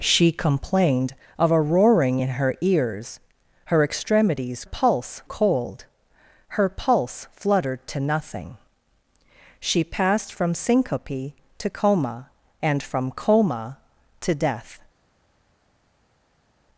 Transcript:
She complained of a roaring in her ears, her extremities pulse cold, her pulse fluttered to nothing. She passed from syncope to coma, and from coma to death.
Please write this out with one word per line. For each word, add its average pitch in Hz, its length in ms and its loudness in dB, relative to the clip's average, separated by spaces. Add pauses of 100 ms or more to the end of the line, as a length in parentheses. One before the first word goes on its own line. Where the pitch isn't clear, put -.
She - 300 4
complained 143 800 0 (240)
of 165 140 2
a 160 100 4
roaring 156 600 4
in 127 100 -2
her 131 320 -2
ears, 123 580 -2 (460)
her 156 180 2
extremities 147 800 0
pulse - 600 -2
cold, 123 640 -2 (640)
her 196 180 0
pulse - 680 -2
fluttered 156 540 -2
to 143 140 -6
nothing. 139 560 -6 (1040)
She - 200 0
passed 190 520 -2
from 170 200 -2
syncope 147 800 -2 (240)
to 202 120 -4
coma, 131 580 0 (340)
and 143 220 0
from 131 280 -4
coma 139 680 0 (420)
to 170 160 -2
death. 139 480 -4 (1900)